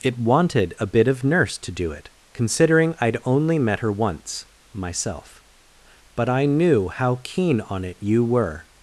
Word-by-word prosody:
It 130 -2 -1
wanted 125 - +2
a 110 - -2
bit 110 +5 +3
of 135 -1 0
nurse 150 +7 +2
to - - -10
do 85 -2 -5
it, 75 - -15 0.2
considering 160 +8 +3
I'd 120 0 +1
only 150 +5 +2
met 110 -7 0
her 110 -3 -2
once, 100 -6 -4 0.3
myself, 90 -2 -7 0.7
but 120 +1 -1
I 130 +3 +2
knew 145 - +3
how 125 +7 -2
keen 175 -10 0
on 95 -3 -8
it 90 -1 -10
you 110 +3 +1
were 115 -9 -1
120 Hz, 170 wpm, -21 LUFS, 100-140 Hz, 0.7 s, bit